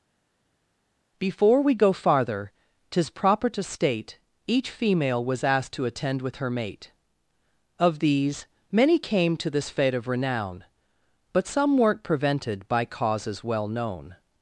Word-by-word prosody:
Before 210 Hz, -, +4 dB
we 285 Hz, -1 st, +4 dB
go 210 Hz, -3 st, +5 dB
farther, 110 Hz, -, +1 dB, 0.4 s
'tis 175 Hz, -7 st, 0 dB
proper 210 Hz, -, +2 dB
to 200 Hz, -, -5 dB
state, 115 Hz, -9 st, -3 dB, 0.3 s
Each 255 Hz, +4 st, +1 dB
female 150 Hz, -, 0 dB
was 130 Hz, +1 st, -3 dB
asked 135 Hz, -2 st, +1 dB
to 135 Hz, -, -4 dB
attend 135 Hz, +2 st, -4 dB
with 130 Hz, -1 st, -6 dB
her 130 Hz, -3 st, -4 dB
mate: 115 Hz, -6 st, -7 dB, 0.9 s
Of 170 Hz, -3 st, +3 dB
these, 145 Hz, -2 st, 0 dB, 0.2 s
many 265 Hz, +11 st, +6 dB
came 175 Hz, -, +1 dB
to 165 Hz, +1 st, -4 dB
this 145 Hz, -1 st, -2 dB
fête 135 Hz, -3 st, +1 dB
of 125 Hz, -2 st, -4 dB
renown, 120 Hz, -8 st, -3 dB, 0.7 s
But 185 Hz, +1 st, +1 dB
some 285 Hz, -1 st, +2 dB
weren't 215 Hz, -3 st, +3 dB
prevented 140 Hz, -, -2 dB
by 120 Hz, 0 st, 0 dB
causes 110 Hz, -2 st, -4 dB
well 110 Hz, -2 st, -2 dB
known. 110 Hz, -9 st, -6 dB
140 Hz, 140 wpm, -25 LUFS, 120-190 Hz, 0.9 s, many